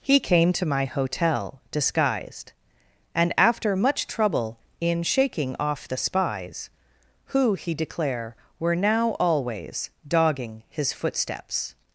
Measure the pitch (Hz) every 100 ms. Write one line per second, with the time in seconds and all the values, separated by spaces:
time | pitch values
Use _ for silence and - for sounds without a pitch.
0 | - 277 - 170 170 - 160 139 135 -
1 | 135 - 170 127 98 - _ 151 - -
2 | 139 104 - - - _ _ _ _ _
3 | _ - 170 - 190 233 220 190 240 294
4 | - - 214 151 113 117 _ _ 170 170
5 | 170 - 269 - 131 - 147 143 - 127
6 | - 190 165 101 90 - - _ _ _
7 | _ _ _ 269 254 190 - 160 160 -
8 | 147 120 113 - _ _ 170 170 202 220
9 | 233 - 175 151 123 104 82 - - _
10 | 143 165 165 135 117 110 _ - 143 -
11 | 160 - - - _ - - _ _